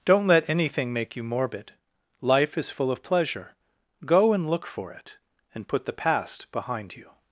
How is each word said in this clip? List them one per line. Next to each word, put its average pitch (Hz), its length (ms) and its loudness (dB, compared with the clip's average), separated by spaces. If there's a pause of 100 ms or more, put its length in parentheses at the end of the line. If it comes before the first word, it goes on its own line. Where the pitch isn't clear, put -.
Don't 202 240 4
let 165 220 6
anything 151 420 -2
make 117 240 -4
you 120 80 -8
morbid. 120 500 -4 (480)
Life 135 360 2
is 156 140 -4
full 131 200 -2
of 123 120 -4
pleasure. 165 540 -2 (480)
Go 190 280 6
and 180 160 0
look 165 180 -2
for 90 260 -10
it, - 260 -20 (360)
and 107 140 -10
put - 180 -2
the - 60 -4
past - 600 -2
behind 110 440 -6
you." 117 140 -20 (220)